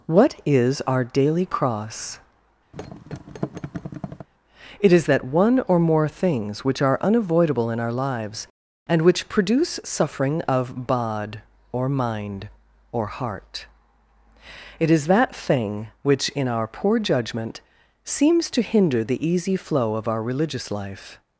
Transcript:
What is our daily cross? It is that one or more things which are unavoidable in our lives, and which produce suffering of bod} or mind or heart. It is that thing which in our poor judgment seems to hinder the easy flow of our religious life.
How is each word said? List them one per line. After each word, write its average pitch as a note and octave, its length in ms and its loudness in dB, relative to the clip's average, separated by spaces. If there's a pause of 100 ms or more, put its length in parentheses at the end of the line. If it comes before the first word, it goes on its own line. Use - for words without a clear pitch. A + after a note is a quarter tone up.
What G3+ 380 4
is C3+ 360 4
our C3 220 0
daily C#3+ 420 0
cross? G#2+ 720 -6 (2500)
It G3 120 6
is F3 140 6
that C#3 200 2
one G3+ 420 4
or F3 120 4
more D#3 280 4
things A#2 560 -2
which C3+ 180 0
are C3+ 200 2
unavoidable E3 680 2
in A#2 100 -4
our A#2 120 -2
lives, A#2 540 -6 (420)
and D#3+ 140 2
which F3 260 4
produce A3+ 560 0
suffering D3+ 580 -2
of B2+ 440 -2
bod} A2 560 -2 (300)
or B2+ 160 -2
mind G#2 600 -4 (420)
or A2+ 160 -2
heart. - 580 -10 (1120)
It D#3 120 0
is D#3 180 4
that G#3 260 4
thing A2 540 -2 (160)
which C#3 260 2
in C#3 180 -2
our A2+ 200 -2
poor G#3+ 320 -2
judgment A#2+ 640 -4 (420)
seems E4 480 2
to B3 100 0
hinder E3+ 420 2
the B2 220 -2
easy F3 300 0
flow A#2+ 400 0
of A2 120 -4
our A2+ 140 -2
religious C3 500 -4
life. G2 500 -10 (180)